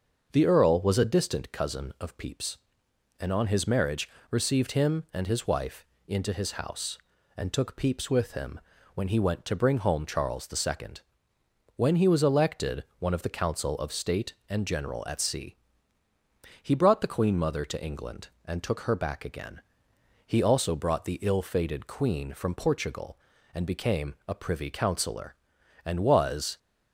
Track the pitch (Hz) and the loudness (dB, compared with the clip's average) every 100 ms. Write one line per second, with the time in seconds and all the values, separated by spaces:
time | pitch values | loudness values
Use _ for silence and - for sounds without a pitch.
0 | _ _ _ 139 160 175 90 85 95 101 | _ _ _ 4 6 8 8 6 4 4
1 | 113 180 - 69 65 - 73 67 67 - | 4 2 2 -4 -6 -6 -6 -4 -10 -10
2 | - - - - - - _ _ _ _ | -12 -8 -12 -8 -10 -10 _ _ _ _
3 | _ _ 92 95 110 101 98 123 73 76 | _ _ -2 0 2 0 2 2 2 -2
4 | - - _ 120 - 131 123 139 147 160 | -8 -14 _ -2 2 2 2 2 2 0
5 | - - 92 117 - 73 67 - _ _ | -4 -6 -2 -2 0 -2 -2 -10 _ _
6 | - 98 95 101 95 - - - - - | -4 -4 -2 -4 -4 -6 -8 -8 -10 -10
7 | _ _ _ - 98 - 127 - 139 127 | _ _ _ -8 -4 -2 -2 -2 -2 -2
8 | - 127 117 - 65 - _ _ _ - | 0 0 0 -6 -8 -10 _ _ _ -6
9 | 95 113 95 85 - 90 127 139 98 78 | 0 4 4 0 -2 2 2 4 2 0
10 | 76 - 67 64 - - 85 73 53 - | 0 -2 -2 -4 -8 -4 -4 -4 -8 -14
11 | _ _ _ _ _ _ _ - 123 170 | _ _ _ _ _ _ _ 0 2 6
12 | 190 160 143 143 160 - 69 64 - _ | 6 6 4 4 2 0 -4 -4 -10 _
13 | 90 87 - - 87 76 71 76 78 - | -2 0 -2 -2 -2 0 -4 -4 -4 -4
14 | - 92 - - _ 104 95 78 69 60 | -2 -2 -2 -12 _ -4 -2 -2 -4 -6
15 | 52 73 - 71 69 _ _ _ _ _ | -8 -4 -4 -4 -10 _ _ _ _ _
16 | _ _ _ _ - - - 139 185 214 | _ _ _ _ -20 -16 -2 4 4 4
17 | - - 107 92 80 76 76 - 80 71 | 0 2 2 4 0 -2 -6 -6 -6 -8
18 | 60 - - _ - 87 - 113 - 107 | -10 -12 -18 _ -8 -8 -4 -4 0 0
19 | 76 69 69 - 52 - _ _ _ _ | -2 -6 -10 -12 -14 -16 _ _ _ _
20 | _ _ _ 113 95 131 - 80 85 80 | _ _ _ 2 4 4 2 -2 0 0
21 | - 87 98 95 - 90 82 73 - - | -2 -4 0 0 0 -2 0 -4 -10 -4
22 | 135 78 69 - 92 87 160 147 80 - | -2 -2 -6 -6 -6 -2 -2 0 -4 -8
23 | - - _ _ _ 85 87 90 120 87 | -12 -14 _ _ _ -6 -4 -2 0 0
24 | 73 - - 95 - 78 71 - 107 87 | -2 -10 -10 -8 -4 -4 -4 -2 -2 0
25 | - 53 - _ _ _ _ _ - 87 | -4 -6 -12 _ _ _ _ _ -4 0
26 | 107 127 69 73 - - _ _ _ | 4 4 4 -4 -6 -10 _ _ _